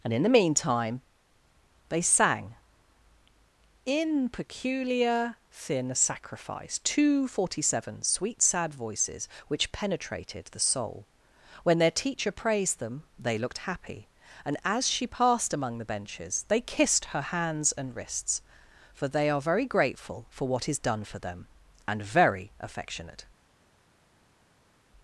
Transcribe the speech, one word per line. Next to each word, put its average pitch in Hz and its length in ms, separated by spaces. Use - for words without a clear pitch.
And 117 100
in 120 100
the 208 60
meantime, 135 720
they 165 120
sang; 117 540
in 294 440
peculiar, 240 1040
thin, 131 420
SACRIFICE - 920
two 285 440
forty 214 360
seven 107 400
sweet, - 400
sad 170 320
voices, 123 540
which - 240
penetrated 110 760
the - 140
soul. 101 460
When 170 140
their 165 120
teacher - 420
praised 208 460
them, 123 260
they 117 200
looked 117 200
happy; - 500
and 143 200
as 226 240
she - 180
passed 240 460
among 127 260
the 117 60
benches, 110 640
they 220 120
kissed - 460
her - 160
hands 156 500
and 131 220
wrists; - 480
for 143 140
they 147 200
are 147 120
very 175 260
grateful 123 640
for - 180
what 127 200
is 147 100
done 107 260
for - 140
them, 90 280
and 104 160
very 104 580
affectionate. - 680